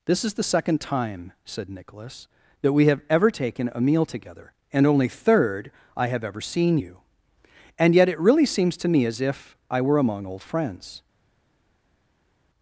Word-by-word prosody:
'This 180 +7 0
is 215 - -3
the 220 - -4
second 170 -5 0
time,' 110 - -6
said 105 -4 -10
Nicholas, 105 +6 -16 0.3
'that 140 -2 +2
we 150 +1 +5
have 145 -2 +3
ever 170 +8 +5
taken 125 - -5
a 120 - -5
meal 155 +5 +2
together, 100 - -15 0.2
and 140 0 +4
only 140 -4 +3
third 120 - +1 0.2
I 125 - -1
have 120 -2 -4
ever 110 0 -9
seen 170 +5 0
you; 95 - -6 0.8
and 170 +1 +4
yet 180 0 +7
it 160 -3 -6
really 260 - +5
seems 180 -8 0
to 175 - -3
me 145 -7 +3
as 115 +3 -5
if 135 0 -5
I 125 - -1
were 145 +3 +2
among 105 -8 -1
old 95 0 -12
friends. 150 - -7
140 Hz, 175 wpm, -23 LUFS, 110-165 Hz, 0.8 s, yet